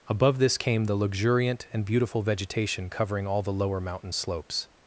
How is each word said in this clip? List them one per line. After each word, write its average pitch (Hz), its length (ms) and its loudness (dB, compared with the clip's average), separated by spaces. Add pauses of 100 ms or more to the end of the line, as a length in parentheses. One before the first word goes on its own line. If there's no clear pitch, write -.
Above 127 320 4
this 131 180 4
came 110 300 2
the 101 100 0
luxuriant 117 760 0
and 110 100 -2
beautiful 110 380 2
vegetation 98 680 -2
covering 101 400 -2
all 101 140 0
the 98 100 -2
lower 98 280 0
mountain 92 340 -6
slopes. - 560 -6 (200)